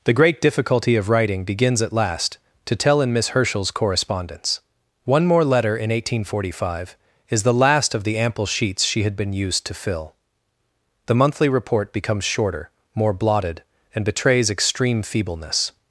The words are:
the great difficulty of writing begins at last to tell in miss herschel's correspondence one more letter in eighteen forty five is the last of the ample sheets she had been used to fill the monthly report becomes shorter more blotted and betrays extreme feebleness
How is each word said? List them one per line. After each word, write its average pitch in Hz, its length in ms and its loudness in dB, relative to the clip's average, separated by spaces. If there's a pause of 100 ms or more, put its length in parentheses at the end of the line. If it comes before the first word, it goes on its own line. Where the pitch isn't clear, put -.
the 120 100 4
great 156 280 4
difficulty 123 540 2
of 101 140 0
writing 104 360 2
begins 113 340 0
at 110 140 -2
last 101 460 -2 (260)
to 123 100 -2
tell 147 260 2
in 123 120 0
miss 117 160 0
herschel's 110 400 0
correspondence 90 880 -4 (460)
one 151 220 2
more 170 180 4
letter 117 320 2
in 110 140 -2
eighteen 113 320 -2
forty 98 360 -6
five 90 360 -6 (340)
is 110 140 0
the 120 100 4
last 131 400 4
of 107 100 -4
the 107 140 -2
ample 113 300 -2
sheets - 360 -2
she - 200 0
had 101 120 -2
been 101 160 -4
used 98 360 -2
to - 80 -10
fill 80 400 -8 (920)
the 113 100 2
monthly 143 340 2
report 117 440 -2
becomes 104 300 -2
shorter 90 480 -4 (240)
more 107 180 2
blotted 95 480 -2 (320)
and 110 100 -2
betrays 117 460 2
extreme 113 540 0
feebleness 87 680 -4 (180)